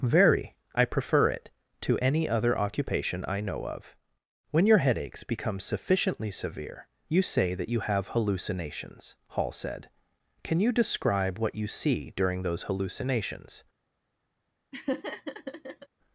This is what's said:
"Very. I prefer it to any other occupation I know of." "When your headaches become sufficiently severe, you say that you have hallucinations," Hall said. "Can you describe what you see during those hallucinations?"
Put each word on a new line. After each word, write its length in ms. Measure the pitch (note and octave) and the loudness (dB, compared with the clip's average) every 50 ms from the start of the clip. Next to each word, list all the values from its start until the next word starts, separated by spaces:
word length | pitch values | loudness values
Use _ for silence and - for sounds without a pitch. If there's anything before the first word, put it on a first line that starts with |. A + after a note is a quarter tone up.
"Very. 540 | - A#2+ C3 E3+ G3+ F3 G#2+ - - - _ _ _ _ - | 2 4 6 6 6 6 6 4 0 -8 _ _ _ _ 0
I 120 | - B2 | 0 0
prefer 440 | - - C#3 - - - D3 B2 D#2 | 2 0 -4 0 2 4 4 4 4
it 220 | - - _ - _ _ _ _ _ _ | 2 -2 _ -18 _ _ _ _ _ _
to 180 | - - A#2+ - | 0 0 2 2
any 280 | - C3 C#3+ D#3+ D#3+ | 2 2 2 2 0
other 300 | - A#2 A2+ A2+ A#2+ - | 0 0 2 2 2 2
occupation 680 | - G#2 G2+ - - C3+ - G2+ D2 - - - F2+ - | 2 0 -2 -2 -4 -2 0 -2 0 0 -2 -4 -4 -4
I 120 | - G2 G2+ | -4 -4 -2
know 280 | G#2 G#2 D#2+ A#1+ A1+ | -2 -4 -4 -4 -4
of." 280 | A1 G1+ G1+ - - - _ _ _ _ _ _ _ _ _ _ _ | -6 -6 -8 -10 -16 -20 _ _ _ _ _ _ _ _ _ _ _
"When 160 | - D#3 F#3+ | 2 4 6
your 140 | A3 A3 F#3 | 8 6 6
headaches 440 | C3 C#3 A2 E2 C#2+ B1+ - - - | 6 4 2 2 -2 -6 -8 -12 -4
become 360 | - A2+ - - A#2 G2 F#2 | -4 -4 -2 -2 -4 -2 -2
sufficiently 720 | - - G#2+ - - - F3+ F#3 - G3 D#3 - A2+ G#2 | -2 -2 -2 -4 2 2 2 2 2 -2 -2 -2 -4 -4
severe, 560 | F#2+ - - E2+ - - D2+ - - - - _ _ _ _ | -4 -2 -4 -4 -4 -6 -8 -8 -10 -14 -16 _ _ _ _
you 140 | _ D#3 F3+ | _ 2 2
say 320 | F#3 - - B2+ G2 F2+ F#2 | 2 4 2 2 2 2 0
that 160 | F2+ F2+ - | -2 -2 0
you 120 | A#2 A2+ | 0 -2
have 260 | - - G#2 G2 F#2+ | 0 2 0 0 0
hallucinations," 1080 | - - A#2+ A2 G#2 G2 F#2 - - F#2+ F#2 E2+ D2 - - - G1+ G1+ - - - - _ _ | 0 0 0 2 2 2 0 0 -2 -2 -4 -4 -6 -8 -10 -12 -12 -14 -16 -16 -18 -18 _ _
Hall 240 | _ - - D#2 A#1+ | _ -2 -2 -2 -2
said. 380 | - - - C#2+ A1 G1+ - - _ _ _ _ _ _ _ _ _ _ _ | -4 -6 -6 -6 -6 -8 -10 -16 _ _ _ _ _ _ _ _ _ _ _
"Can 160 | - D#3+ E3 | -2 0 2
you 120 | G3+ A#3+ | 2 2
describe 640 | A3 A#3+ A3+ - - - - A#2+ G2+ G2 F#2+ F#2+ F#2 | 4 2 2 2 0 0 0 0 2 2 0 0 0
what 160 | G#2+ A2+ - - | -2 -2 -2 -2
you 140 | G#2+ G#2+ | -2 -4
see 460 | G#2 - - - D3+ B2 D#2 D2 E2 - | -4 -4 0 0 2 0 0 -2 -6 -2
during 260 | - F#2+ F#2 F#2 F2+ | 0 0 2 2 0
those 220 | F#2 F2 E2+ E2 - | 0 -2 -2 -2 -2
hallucinations?" 1000 | - F#2+ F#2+ G2 F#2 - - A#2+ C3 C3 A#2 G2 - - G1+ G1+ - - - _ _ _ _ _ _ _ _ _ _ _ _ _ _ _ _ _ _ _ _ _ _ - B3+ - - C4+ D#4+ - D4 F#4+ - _ - - F#4+ - C4+ - D#4+ _ - - _ - _ _ _ _ _ | -4 -2 -2 -2 -4 -4 -4 -2 -2 -2 -2 -2 -4 -8 -10 -12 -14 -14 -14 _ _ _ _ _ _ _ _ _ _ _ _ _ _ _ _ _ _ _ _ _ _ -16 -8 -4 -4 -4 -4 -4 -10 -10 -8 _ -12 -12 -10 -12 -12 -14 -12 _ -16 -16 _ -20 _ _ _ _ _